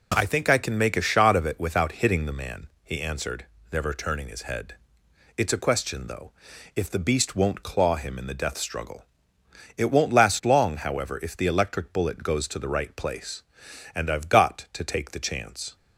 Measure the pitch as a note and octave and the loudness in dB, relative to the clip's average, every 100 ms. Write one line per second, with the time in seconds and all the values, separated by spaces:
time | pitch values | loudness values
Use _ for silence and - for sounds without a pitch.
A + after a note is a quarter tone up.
0 | _ - G2+ D3+ D3+ C3+ - A2 A2 - | _ 0 2 0 4 2 2 2 2 2
1 | - A2 A2 F#2+ D#2+ - E2 F2 D#2+ - | 2 6 8 6 2 -2 0 0 0 2
2 | A2+ F2 D2+ C2+ C2 G1+ - _ - D2 | 2 2 -2 -6 -10 -12 -16 _ -8 -6
3 | D#2+ D2+ - B1+ - - - D#2+ D2+ - | -4 -6 -6 -8 -12 -20 -6 -4 -2 -4
4 | E2+ D2 C2 G#1+ - A#1+ - - _ _ | -4 -4 -6 -12 -8 -8 -8 -20 _ _
5 | _ _ _ - A2 A#2 - A#2 - C2+ | _ _ _ -4 0 2 2 0 -2 -8
6 | A#1+ A#1 - _ - - - - F#2+ G2 | -10 -12 -16 _ -20 -20 -6 -4 -2 -2
7 | F2 B2+ - F#2+ G2 G#2 - - F2 D#2+ | 0 2 0 2 0 0 -4 2 2 2
8 | C#2+ B1+ C2 C2+ D2+ - - A#1+ A#1 - | -4 -8 -8 -4 -4 -4 -8 -8 -10 -16
9 | _ _ _ _ _ - - - A#2 C#3 | _ _ _ _ _ -20 -16 -2 4 4
10 | D#3 A#2+ G#2+ - A#2 C#3 G#2 D2 D2 C#2 | 6 6 6 4 4 4 4 -2 -4 -4
11 | C#2 C#2+ - - F2+ E2+ G2+ - - F#2+ | -4 -6 -8 -2 0 2 0 -2 -4 -2
12 | E2 - - D#2 D2 D#2 C#2 D2 C2+ - | -2 -2 -2 -2 -2 -6 -4 -4 -4 -6
13 | D#2 B1+ - - _ _ - - - - | -6 -6 -12 -14 _ _ -20 -20 -10 -6
14 | D#2+ D2+ D#2 A2+ E2 - - - - E2 | -2 -4 4 6 6 0 -16 -10 -4 -4
15 | D2+ - - C2+ G#1+ - - - _ | -6 -8 -6 -6 -10 -12 -14 -14 _